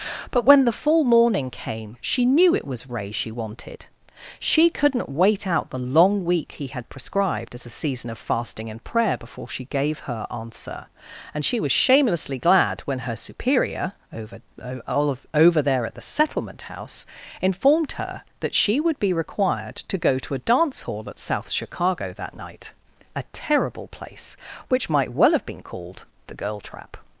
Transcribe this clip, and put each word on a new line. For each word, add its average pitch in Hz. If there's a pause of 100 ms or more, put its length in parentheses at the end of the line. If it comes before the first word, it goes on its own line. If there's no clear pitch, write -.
(300)
But 233
when 277
the 240
full 311
morning 233
came 110
she -
knew 294
it -
was 135
Ray 104
she 110
wanted. 110 (540)
She 330
couldn't 277
wait 185
out 170
the 131
long 170
week 175
he 143
had 123
prescribed 131
as -
a 113
season 127
of 113
fasting 117
and 110
prayer 214
before -
she -
gave 147
her 113
answer, 117 (480)
and 151
she 240
was 151
shamelessly 233
glad 139
when 135
her 117
superior, 143 (200)
over 113 (920)
over 165
there 131
at -
the -
Settlement -
House, 92 (380)
informed 277
her - (200)
that -
she 233
would 320
be 190
required 143 (100)
to 196
go 135
to -
a 127
dance 277
hall 107
at -
South -
Chicago 117
that -
night 90 (420)
a 139 (100)
terrible 139
place, - (320)
which -
might 139
well 185
have 262
been 90
called 90 (220)
"The -
Girl 104
Trap." - (240)